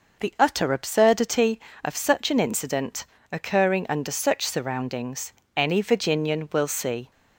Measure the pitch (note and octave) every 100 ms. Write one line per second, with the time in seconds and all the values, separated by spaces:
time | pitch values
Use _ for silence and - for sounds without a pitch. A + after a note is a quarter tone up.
0 | _ _ G#3 - C#4 - D3+ C3+ - -
1 | A3 A3+ A#3 - A3+ A3 - - - -
2 | - C4+ - C#4 D3 - C#3 C#3 C3+ -
3 | - _ _ D#3+ - G3 F#3+ F#3+ - D3+
4 | C#3+ - C#4+ - - D#3 C3 B2+ C3 B2
5 | B2 C3 - _ _ - D3 F#3 G3+ A3+
6 | E3+ D#3 D3+ D#3 D#3 D#3 D3 - C3 A#2+
7 | B2+ _ _